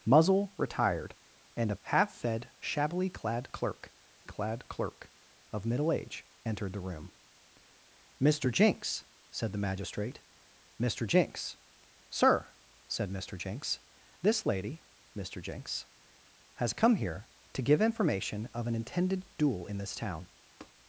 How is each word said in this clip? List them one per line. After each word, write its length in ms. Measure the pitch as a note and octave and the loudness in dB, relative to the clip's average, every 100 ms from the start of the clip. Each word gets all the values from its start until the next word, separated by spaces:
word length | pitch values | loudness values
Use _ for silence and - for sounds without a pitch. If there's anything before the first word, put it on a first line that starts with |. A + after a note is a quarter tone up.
Muzzle 480 | - C#3+ E3 F#3+ G3+ - | 8 8 8 4 2 -4
retired; 560 | C3 - A2+ E2+ - - - - - | -4 2 2 0 -6 -14 -20 -20 -12
and 160 | - A2+ | -2 -2
a 40 | G2+ | -2
half 300 | - D3+ G3+ | 0 2 2
fed, 380 | - A#2+ A2+ A#2+ - | 0 -2 -2 -6 -12
shabbily 480 | - - D3+ F3 F#3 | -6 -2 0 0 -4
clad 420 | - A2+ A#2+ C3 | -2 -4 -4 -6
clerk 420 | - A2 - - - - - | -4 -4 -4 -16 -20 -20 -20
clad 440 | - - G#2 A#2 - | -12 -4 -4 -4 -8
clerk, 440 | - G2 - - - - - - | -4 -4 -6 -20 -20 -20 -20 -8
of 140 | G#2+ G#2+ | -4 -2
middle 260 | B2 D#3 | 0 0
age, 340 | A#2+ F#2 - - - | 0 -4 -12 -16 -8
entered 300 | A2+ G#2+ G2 | -6 -4 -4
the 60 | F#2+ | -4
room. 320 | F#2 D#2 D2+ - - _ - - - - - - - - | -6 -6 -10 -16 -20 _ -20 -20 -20 -20 -20 -20 -20 2
'Mister 300 | D3 D3+ B2+ | 2 4 0
Jinks,' 560 | A#2 G#3+ - - - - _ - | 4 4 4 -6 -8 -12 _ -16
said 220 | - A2 | -6 -4
the 60 | G2+ | 0
magistrate. 600 | G2 F#2+ F#2+ - G#2+ - - - - - - - | -2 -2 -4 -4 -6 -8 -20 -20 -20 -20 -20 -2
'Mister 280 | B2+ - A2+ | -2 0 2
Jinks.' 500 | F3+ - - - - - - - - - | 4 4 -4 -12 -14 -20 -20 -20 -20 -12
'Sir,' 380 | - C4 E3 - - - - - | 4 6 4 0 -20 -20 -20 -10
said 240 | - G2 | -4 -4
Mister 280 | F#2+ - F#2 | -4 -6 -8
Jinks. 420 | G2 A#2 - - - - - - | -6 -6 -6 -8 -8 -20 -20 0
'This 220 | G3 A3+ C#3+ | 0 2 0
lady, 360 | G2 G2 D#3+ - - - | 0 -2 -8 -16 -20 -12
Mister 260 | G#2 F2+ F#2 | -8 -6 -8
Jinks, 460 | F2 E2 - - - - - - - - - - | -8 -8 -8 -10 -10 -20 -20 -20 -20 -20 -20 -2
has 180 | A#2+ | -2
come 220 | - A#3 F#3+ | 4 4 4
here, 320 | G2+ E2 - - - | 0 -4 -10 -20 -8
to 80 | - | -4
give 180 | B2 D3+ | 4 4
information 680 | A3+ A3+ F3+ G2 - G#2 A2+ | 4 2 2 2 -2 -6 -4
of 140 | A#2 A#2 | -4 -2
an 80 | |
intended 500 | A2+ A2+ - F3+ F#3+ - - | -2 -2 0 0 0 -6 0
duel 300 | D3+ F#2+ G2+ | 0 2 -4
in 100 | G2+ | -6
this 180 | G2+ | -6
town. 340 | - A2 E2 F2+ - - - - _ | -4 -4 -4 -6 -18 -20 -20 -20 _